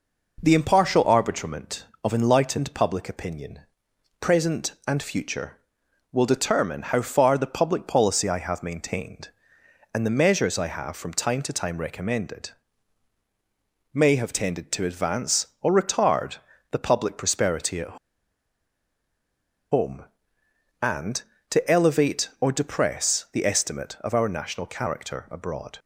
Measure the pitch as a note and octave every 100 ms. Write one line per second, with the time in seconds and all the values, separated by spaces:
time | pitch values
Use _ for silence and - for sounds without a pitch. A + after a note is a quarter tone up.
0 | _ _ _ - D#3+ D#3+ D3+ F#3+ F3+ E3+
1 | - A#2 G#2+ - E2+ D#2 - - - _
2 | G#2+ A2+ A#2 B2+ C#3 - C#3 - G2+ F#2
3 | - - F2+ D#2 C#2 - _ _ _ _
4 | _ _ - F3 D#3+ D#3 - - - C#3+
5 | - F#2+ D2+ - C#2+ - _ _ _ _
6 | _ B2 B2+ C3 - G#3+ G2+ D2 - B2
7 | A#2 - C3 C#3 C3 - E3 F3+ - C3+
8 | G#2 - G2 F2+ F2 F2 F2 E2+ - F#2
9 | - - - _ _ _ _ _ _ A2+
10 | A2+ A#2+ F3 G3 G2+ G2 E2+ D#2+ C#2 -
11 | F2 - A#2 B2+ - - F2 E2+ D#2+ -
12 | F#2 A#2+ F2 - - _ _ _ _ _
13 | _ _ _ _ _ _ _ _ _ C#3
14 | D3+ C#3 A#2 - G2 F2 E2 - F#2 F2+
15 | F2 A2 - - - _ D#3 F#3+ F#3 -
16 | F#3+ C#2+ - - _ _ _ - - -
17 | G#2+ - F#2+ - G2 D#2+ - F2 D2+ -
18 | _ _ _ _ _ _ _ _ _ _
19 | _ _ _ _ _ _ _ C#3 C#2+ C#2
20 | - _ _ _ _ _ _ _ A#2+ D#2+
21 | E2+ C#3+ - _ _ D#3+ - E3+ E3+ D3
22 | C#3+ - - _ C3+ C3+ D3 - G#2 -
23 | - - - - G2+ G2 - C#2+ - -
24 | A2 A2+ A2+ E2+ - - F2 - A2+ -
25 | - C2 - E2+ D#2 C#2+ G1+ -